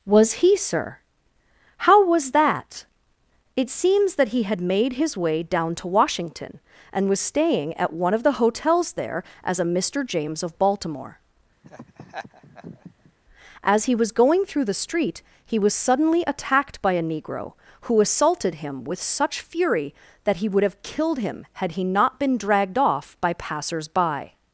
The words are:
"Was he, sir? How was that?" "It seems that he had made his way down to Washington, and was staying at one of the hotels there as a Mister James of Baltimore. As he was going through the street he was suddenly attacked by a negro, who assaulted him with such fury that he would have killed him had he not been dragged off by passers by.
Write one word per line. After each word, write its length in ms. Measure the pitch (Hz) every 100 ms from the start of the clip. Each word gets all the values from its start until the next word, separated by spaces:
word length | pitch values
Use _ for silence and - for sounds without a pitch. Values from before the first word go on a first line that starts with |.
"Was 280 | - 208 220
he, 240 | - 349 392
sir? 400 | - 160 - - _ _ _ _ _ _ _ _
How 260 | - 403
was 280 | 370 339 269
that?" 540 | 294 302 156 - - - _ _ _ _ _ _
"It 140 | - 254
seems 460 | - 359 403 392
that 140 | - 247
he 140 | 247
had 160 | 196 196
made 340 | 180 190 254
his 220 | 247 311
way 280 | 196 170 156
down 320 | 165 175 165
to 120 | 170 180
Washington, 720 | 196 214 - 170 - - - _ - -
and 160 | 196 196
was 120 | 196
staying 580 | - 285 330 214 147 160
at 160 | 180
one 220 | 160 180
of 80 | 220
the 200 | 285 233
hotels 500 | 233 233 311 349 339
there 300 | - 117 143 - -
as 160 | - 180
a 60 |
Mister 380 | 170 175 190 277
James 380 | 262 175 151 156
of 160 | 175 -
Baltimore. 600 | 196 202 175 139 120 - _ _ _ _ - - - - - - - - - - - - - _ _ _ _ _ - -
As 260 | - 208 262
he 80 |
was 180 | 233 220
going 320 | - 247 359
through 220 | 392 294 220
the 60 |
street 480 | 190 - 339 226 - _ _
he 140 | _ 226
was 160 | 202
suddenly 480 | - - 254 311 339 339
attacked 520 | 277 - 269 285 -
by 120 | 196
a 100 | 180
negro, 520 | 165 156 - 127 - _ - _
who 180 | - 220
assaulted 560 | 202 - 294 359 190
him 300 | 151 147 135
with 180 | 123 185
such 380 | - - 302 -
fury 520 | - 330 349 185 147 _ - _
that 140 | - 175
he 100 | 214
would 160 | 196
have 180 | 196 -
killed 380 | - - 320 269
him 260 | 190 - -
had 180 | - 185
he 100 | 175
not 380 | 185 196 247 -
been 160 | 277 247
dragged 420 | 202 202 196 185
off 380 | 269 139 - _
by 140 | 175
passers 560 | 170 - 151 - 165 156
by. 420 | 185 170 143 - _ _